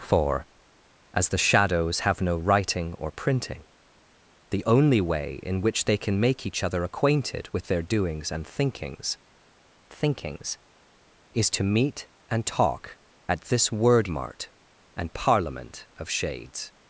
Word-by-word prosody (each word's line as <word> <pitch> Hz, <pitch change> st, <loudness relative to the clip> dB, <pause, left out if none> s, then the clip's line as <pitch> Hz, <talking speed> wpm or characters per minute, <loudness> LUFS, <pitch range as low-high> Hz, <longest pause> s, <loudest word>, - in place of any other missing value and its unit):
For, 70 Hz, -2 st, +1 dB, 0.7 s
as -, -, +2 dB
the -, -, -1 dB
shadows 85 Hz, -4 st, +4 dB
have 100 Hz, -1 st, +1 dB
no 90 Hz, -2 st, +1 dB
writing 90 Hz, -2 st, +1 dB
or 80 Hz, 0 st, -7 dB
printing, 130 Hz, -, -3 dB, 0.8 s
the 95 Hz, -, -3 dB
only 125 Hz, +2 st, +6 dB
way 80 Hz, -6 st, -2 dB
in 95 Hz, +1 st, -3 dB
which 110 Hz, +3 st, +2 dB
they 105 Hz, -, +3 dB
can 100 Hz, -1 st, -1 dB
make 130 Hz, +4 st, +2 dB
each 100 Hz, -, -3 dB
other 90 Hz, -1 st, -1 dB
acquainted 140 Hz, -, 0 dB
with -, -, -4 dB
their 85 Hz, -3 st, 0 dB
doings 85 Hz, -5 st, -2 dB
and 80 Hz, 0 st, -6 dB
thinkings 135 Hz, -, -3 dB, 0.7 s
thinkings, 115 Hz, -, -4 dB, 0.8 s
is 110 Hz, -7 st, +3 dB
to -, -, +1 dB
meet 115 Hz, +8 st, +1 dB, 0.2 s
and 115 Hz, -1 st, -1 dB
talk -, -, 0 dB, 0.3 s
at -, -, -1 dB
this 120 Hz, -2 st, +3 dB
word 115 Hz, -1 st, +5 dB
mart 70 Hz, -6 st, -7 dB, 0.5 s
and 85 Hz, -1 st, -6 dB
parliament 65 Hz, -2 st, 0 dB
of -, -, -9 dB
shades. -, -, -4 dB
100 Hz, 140 wpm, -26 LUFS, 85-115 Hz, 0.8 s, only